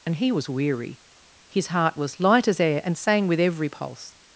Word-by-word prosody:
And 165 Hz, 0 st, -2 dB
he 255 Hz, +8 st, 0 dB
was 230 Hz, -, -3 dB
weary. 135 Hz, -2 st, -4 dB, 0.5 s
His 195 Hz, -2 st, -2 dB
heart 165 Hz, -3 st, 0 dB
was 145 Hz, 0 st, -6 dB
light 220 Hz, +7 st, +5 dB
as 195 Hz, -5 st, +1 dB
air 155 Hz, -3 st, +2 dB
and 175 Hz, -2 st, -2 dB
sang 210 Hz, +2 st, +1 dB
with 170 Hz, -1 st, +1 dB
every 165 Hz, -4 st, +1 dB
pulse. 145 Hz, -, -12 dB
170 Hz, 205 wpm, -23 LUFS, 150-195 Hz, 0.5 s, light